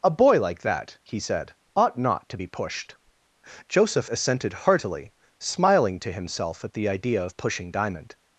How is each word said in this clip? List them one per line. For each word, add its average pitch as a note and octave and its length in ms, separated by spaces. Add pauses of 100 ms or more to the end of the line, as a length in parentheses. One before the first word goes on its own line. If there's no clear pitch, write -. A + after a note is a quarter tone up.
"A F#3+ 60
boy G#3+ 300
like F2+ 220
that," - 420
he - 160
said, F2+ 340 (220)
"ought A3 220
not B2 320
to G#2+ 80
be F#2+ 120
pushed." - 500 (680)
Joseph - 440
assented A#2 580
heartily, G2 460 (260)
smiling E3 640
to A2+ 100
himself F2 540
at G#2+ 80
the G#2+ 160
idea G2 360
of F2+ 120
pushing G2+ 340
Diamond. F#2+ 460 (220)